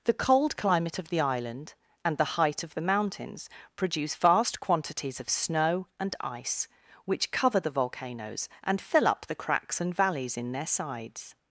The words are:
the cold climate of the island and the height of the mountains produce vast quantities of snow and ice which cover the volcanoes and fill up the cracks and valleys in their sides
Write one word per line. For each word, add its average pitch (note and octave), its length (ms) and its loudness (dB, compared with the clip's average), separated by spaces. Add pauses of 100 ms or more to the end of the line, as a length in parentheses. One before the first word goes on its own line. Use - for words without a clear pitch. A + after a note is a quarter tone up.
the - 180 2
cold C#4 340 4
climate E3+ 400 2
of F3 120 -8
the E3+ 120 0
island B2+ 540 -2 (280)
and D#3 140 0
the D3+ 160 2
height D#3 300 2
of D#3+ 100 -12
the E3 160 -2
mountains G3 580 -4 (280)
produce D#3 400 -2
vast F3+ 440 4
quantities D3+ 600 -2
of B2 100 -6
snow E3 580 0 (120)
and G3 200 -4
ice - 480 -6 (380)
which - 240 -2
cover B3 300 2
the D3 180 -2
volcanoes A#2+ 720 -4 (140)
and G3 180 0
fill C#4 260 4
up - 200 0
the D#3+ 100 -6
cracks - 420 -2
and F3 140 0
valleys D#3+ 440 0
in A#2+ 160 -4
their C#3+ 140 -4
sides - 680 -6 (160)